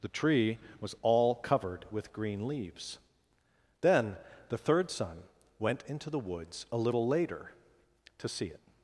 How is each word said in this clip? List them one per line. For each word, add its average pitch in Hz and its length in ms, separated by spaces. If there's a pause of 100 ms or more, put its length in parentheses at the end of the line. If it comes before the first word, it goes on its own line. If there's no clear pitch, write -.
The - 60
tree 113 500 (220)
was 104 220
all 120 340
covered 98 540
with 107 220
green 107 360
leaves 123 500 (840)
then 123 340 (340)
the 113 80
third 175 320
son 85 300 (380)
went 110 280
into 147 240
the 151 100
woods 87 500
a 117 80
little 117 300
later 147 460 (640)
to 117 100
see - 180
it. 80 140 (240)